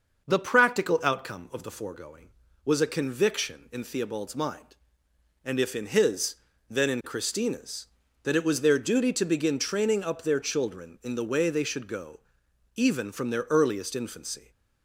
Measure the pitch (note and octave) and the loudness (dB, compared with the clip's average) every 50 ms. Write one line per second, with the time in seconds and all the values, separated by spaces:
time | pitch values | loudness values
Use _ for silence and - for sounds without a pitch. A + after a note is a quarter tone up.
0 | _ _ _ _ _ - F3+ F#3 F#3+ - - B3 B3 A#3+ B3 - F#3 - E3 D#3 | _ _ _ _ _ 0 0 0 2 4 6 6 6 6 4 -2 0 2 0 2
1 | - C#3+ C3 A2+ - - A2 F#2 F2 - - A#2+ - - - - A2+ F#2+ F2 D#2+ | 4 2 0 0 -6 -12 -12 -12 -12 -12 -12 -12 -10 -12 -10 -8 -10 -10 -10 -10
2 | E2+ D2+ D#2 D#2+ E2+ - _ _ _ _ _ _ _ C#3+ D3+ C#3+ D#3 D3 - E3 | -14 -16 -18 -20 -20 -20 _ _ _ _ _ _ _ 2 4 4 4 2 2 -2
3 | C#3+ C3+ B2 B2 F#3+ G#3+ - - - - - C#2+ - - A#2+ B2 A#2 - - C3 | -2 -2 0 2 2 2 2 -2 -6 -6 -8 -16 -18 -12 -10 -10 -10 -6 -4 -6
4 | A#2 G#2 A2 G#2+ G#2 - - C3 D3+ C#3 F2 - - _ - _ _ _ _ _ | -4 -4 -6 -8 -8 -6 -4 -2 -2 -2 -4 -8 -18 _ -20 _ _ _ _ _
5 | _ _ _ _ _ _ _ _ _ C3 C3 C3 B2+ - - A#2 G#2+ G#2 D3+ G#3+ | _ _ _ _ _ _ _ _ _ -4 0 0 0 0 -2 -8 -8 2 4 4
6 | G3+ C3 G2 F2 - - - _ _ _ _ _ _ _ A2+ C3 C#3 C#3 C3 B2 | 4 4 2 0 -4 -6 -6 _ _ _ _ _ _ _ 0 2 2 2 2 -2
7 | - - - A2+ - - - G3 A#3 A#3 C3+ - - - - - - _ _ _ | -4 -6 -8 -4 -4 -4 -2 -2 -2 -2 -2 -4 -8 -12 -12 -12 -12 _ _ _
8 | _ _ _ _ _ C#3 D3 D#3 D#3+ D#3+ D3+ B2 C#3 D3+ C#3+ C#3 A#2+ - A3+ C4 | _ _ _ _ _ 0 0 2 2 2 0 4 6 4 4 4 4 2 2 2
9 | B3 B3+ - - F#3+ D#3+ E3 D3 D3 D#3+ C#3+ B2+ - - G3 G3+ G#3+ A3 A3 G3+ | 2 2 0 0 0 0 2 2 2 0 0 0 -2 -2 0 0 2 2 0 0
10 | F#3 E3 D#3+ - - D#3 D3 C3+ - - - D3+ C3 A2 F#2 F#2 E2+ E2+ E2+ _ | 0 -4 -6 -4 0 0 0 0 0 -2 0 0 0 -2 -4 -10 -14 -16 -18 _
11 | - B2 B2 A#2 A#2 A2 C3 D3 E3+ E3+ D3 D3+ D3 - - C#3 A#2+ G2+ A2+ F#2+ | -6 -4 -2 -2 -2 0 2 2 2 2 2 0 -2 -2 -4 -6 -6 -6 -8 -8
12 | E2+ D2+ D#2 - _ _ _ _ _ _ _ _ _ _ _ - B2 C4 F3+ B2+ | -8 -12 -18 -20 _ _ _ _ _ _ _ _ _ _ _ 2 2 2 2 2
13 | G#2+ G2+ - - C3 A#2+ A#2 A#2 A#2+ - D#3 D#3 D3+ B2+ G#2+ G2 F#2 - - B2+ | -4 -6 -4 -4 -2 -2 -2 -2 0 4 4 4 4 4 2 -2 -6 -6 -6 -6
14 | A#2+ G#2 - - - - - - - _ _ _ _ _ _ _ | -6 -6 -10 -12 -10 -10 -10 -10 -12 _ _ _ _ _ _ _